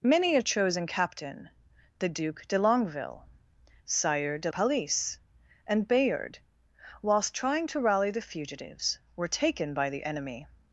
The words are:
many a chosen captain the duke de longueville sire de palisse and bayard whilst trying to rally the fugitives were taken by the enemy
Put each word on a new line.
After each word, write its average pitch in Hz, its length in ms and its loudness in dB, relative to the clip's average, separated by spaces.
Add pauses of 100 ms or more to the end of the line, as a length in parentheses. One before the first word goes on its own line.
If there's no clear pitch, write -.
many 330 320 4
a 254 60 6
chosen 185 460 0
captain - 640 -4 (480)
the 185 100 0
duke 156 380 -6
de 196 100 0
longueville 190 720 0 (580)
sire 147 540 0
de 165 100 -2
palisse 214 720 0 (480)
and 208 180 2
bayard 247 540 0 (640)
whilst 208 320 2
trying 302 340 -2
to 302 140 -4
rally 202 300 4
the 220 100 -4
fugitives - 760 -8 (180)
were 175 100 -2
taken 165 460 0
by 139 160 0
the 139 160 -8
enemy 139 420 -6 (240)